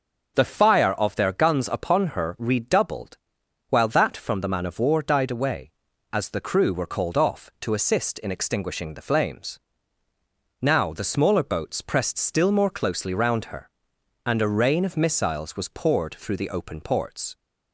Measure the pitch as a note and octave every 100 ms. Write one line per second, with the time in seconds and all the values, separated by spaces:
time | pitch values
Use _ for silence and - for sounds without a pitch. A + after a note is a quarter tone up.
0 | _ _ _ - B2 - G#3+ F#3+ G#2 -
1 | G#2 - F#2+ F#2 D#3+ D3 A#2+ - - F#3
2 | F#3 F#2 E2 F2 A#2 B2+ A#2 F#3 G#3 A#1
3 | - - _ _ _ _ _ B2 A2+ D3+
4 | G3+ - - G#2 F#2+ F#2 F2+ - B2+ D#3+
5 | D3 C#3+ C3 A#2+ C3+ E2 C2 _ _ _
6 | _ G#2+ - G#2 - F#3+ D3+ F2 F2 -
7 | F2 C3 D3 - - _ - G#2+ - G#2+
8 | - - G2+ F#2 - A2 F2+ - E2 D2+
9 | - D3 G2 C2 - - _ _ _ _
10 | _ _ _ _ _ _ C3+ D#3 F2+ D#2+
11 | G2 - D#3+ G#3 - F2+ D#2 - - C#3
12 | - - - D3+ F#3 G3+ G3+ - G#2 F2
13 | F#2+ F#2 A#2 A#2 - - - _ _ _
14 | _ _ - A2+ G#2+ G#2 B2 D#3+ F#3 D#3+
15 | D#3+ - F#2 D2+ D#2 - F#2 - D#3+ A#2+
16 | D#2 - - F#2+ - F2+ - D#2+ - A#2
17 | - - - - _ _ _